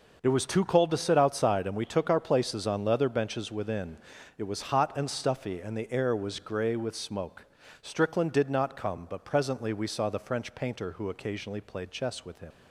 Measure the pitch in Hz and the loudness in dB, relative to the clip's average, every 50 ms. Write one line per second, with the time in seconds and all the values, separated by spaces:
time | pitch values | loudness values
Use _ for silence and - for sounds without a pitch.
0 | _ - - - - 131 131 131 - - - 190 190 - - 170 170 165 160 143 | _ -20 -18 0 2 4 4 4 2 2 2 2 2 6 6 6 6 6 2 0
1 | - - 170 151 143 139 - - - 113 101 98 90 95 98 107 117 - - 160 | 2 4 6 6 6 6 4 2 2 4 4 2 0 -2 -2 -4 -4 0 0 0
2 | 156 - 165 160 - - 151 127 123 - - 110 92 107 101 101 101 107 117 123 | 2 4 2 0 2 2 2 2 2 0 -4 -2 -2 0 0 0 2 2 4 4
3 | 143 127 113 120 110 104 - 120 104 - 110 107 104 107 110 104 92 85 80 78 | 2 0 2 0 -2 -2 -4 -8 -8 -6 -6 -6 -4 -2 -4 -4 -4 -8 -10 -14
4 | - - - - - - _ - 110 95 101 - - - 139 135 143 - - 143 | -18 -20 -20 -20 -20 -20 _ -8 -4 -4 -4 -6 -4 0 2 2 2 2 0 -6
5 | 143 135 - - - 135 131 - - 104 92 87 90 107 113 110 113 - 123 131 | -4 -4 -6 -2 0 -2 -2 0 -4 -6 -6 -6 -6 -6 -6 -6 -4 -2 -2 0
6 | 131 127 120 104 98 101 101 - - - 107 107 110 113 117 117 113 113 110 - | 0 0 0 0 -2 -4 -6 -8 -8 -4 -2 0 0 0 0 0 -4 -4 -6 -6
7 | - - 107 101 90 82 - - - _ _ _ - - - - - - - - | -8 -6 -4 -6 -6 -6 -10 -18 -20 _ _ _ -20 -20 -20 -18 -16 -10 2 2
8 | 160 156 - 180 170 160 127 139 143 135 139 135 135 135 - - - 127 90 82 | 2 4 4 0 0 4 4 2 2 4 2 0 0 0 -4 -4 -4 -4 -4 -4
9 | 87 - 101 90 _ - - 143 135 131 131 - 120 110 110 101 110 107 - - | -8 -10 -10 -10 _ 0 2 2 2 2 -4 -2 -2 -2 -2 -2 -2 -4 -2 -2
10 | 107 104 101 98 - - 127 120 113 - - - 135 127 117 - 107 90 82 - | -2 0 0 -4 -4 -2 -4 -4 -4 -8 -8 -6 -6 -6 -4 -4 -6 -8 -6 -4
11 | 107 95 92 - - 110 101 101 - 101 101 104 - - - 95 90 92 - - | -6 -6 -6 -6 -6 -6 -6 -6 -6 -8 -8 -8 -10 -8 -8 -8 -8 -8 -6 -4
12 | 135 123 - - - 90 85 - 92 80 - - - - | -4 -4 -4 -6 -12 -14 -14 -14 -16 -18 -18 -20 -20 -20